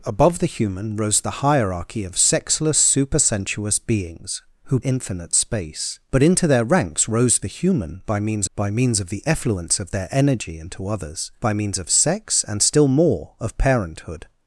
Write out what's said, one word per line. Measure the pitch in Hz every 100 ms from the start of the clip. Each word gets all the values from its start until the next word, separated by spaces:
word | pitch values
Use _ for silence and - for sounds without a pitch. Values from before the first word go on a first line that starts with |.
Above | - 107 156 175
the | 175
human | - 107 92 110
rose | 104 107 107
the | - -
hierarchy | 139 147 101 87 - 113
of | 92 -
sexless, | - 160 - - 156 147
supersensuous | - - 139 156 - 107 95 - 104 -
beings, | - 110 85 82 95 - _ _
who | - 131
infinite | 135 131 - 92 82
space; | - - 110 78 - - - _
but | 131
into | 151 185 170
their | 127
ranks | 117 185 90 76 -
rose | 110 123 -
the | 98
human | - 180 165 82 95 -
by | 104
means | 107 107 98 -
by | 101
means | 107 127 107
of | 92
the | 101 -
effluence | 156 123 95 85 -
of | 95
their | 101 90
energy | 135 139 120 - 80
into | 82 - 95
others, | 104 78 78 - -
by | 107
means | 104 104 95
of | 90
sex, | - 147 202 - -
and | - 104
still | - 147 143
more | 135 165 87 - _
of | 113 -
parenthood. | 135 127 87 80 - 78 - _